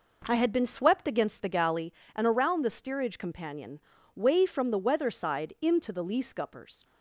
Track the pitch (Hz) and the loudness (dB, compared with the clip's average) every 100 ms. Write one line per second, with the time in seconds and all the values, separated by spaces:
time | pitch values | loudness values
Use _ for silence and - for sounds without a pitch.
0 | _ _ - 233 240 233 247 - 277 381 | _ _ -2 2 2 2 0 4 4 4
1 | - 226 220 - 190 175 165 165 165 _ | 0 0 0 -2 -2 0 0 0 -6 _
2 | - - 226 226 285 349 240 - 262 269 | -12 0 2 4 2 2 0 -2 -6 -4
3 | 247 - 175 165 160 147 113 147 _ _ | -4 -4 -8 -8 -10 -10 -12 -14 _ _
4 | _ - 226 349 370 - 254 208 196 302 | _ 2 4 4 4 2 0 0 0 0
5 | 269 - 165 143 156 - 320 339 - 180 | -2 -2 -2 -2 -4 -2 2 2 0 -6
6 | 170 240 254 - 147 131 - - - _ | -4 -4 -4 -6 -8 -10 -14 -16 -16 _